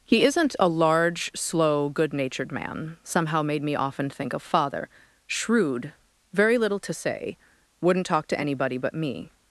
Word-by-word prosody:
He 235 -3 +5
isn't 285 +1 +4
a 190 - +6
large, 165 +1 +3
slow, 150 -4 +2
good 155 0 0
natured 135 -1 -3
man, 160 +1 -8
somehow 165 -3 0
made 150 0 -2
me 150 -1 -1
often 140 0 -2
think - - -7
of - - -4
father; - - 0 0.4
shrewd, 150 - 0 0.4
very 215 +5 +5
little 210 -4 0
to 175 - -6
say - - -5 0.4
wouldn't 185 +2 +3
talk 155 -4 0
to - - -2
anybody 135 -3 -1
but 135 +1 -3
me. 160 -4 -6
160 Hz, 165 wpm, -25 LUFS, 145-185 Hz, 0.4 s, a